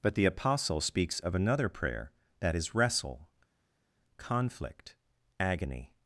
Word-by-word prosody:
But 105 - +1
the 100 - +5
Apostle 135 - +2
speaks 85 -2 +1
of 90 +2 -3
another 115 +7 +3
prayer - - -5 0.3
that 85 0 +1
is 85 0 -2
wrestle, 80 - +2 0.9
conflict, 125 0 -4 0.4
"agony." 70 -9 -2
95 Hz, 120 wpm, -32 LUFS, 80-120 Hz, 0.9 s, the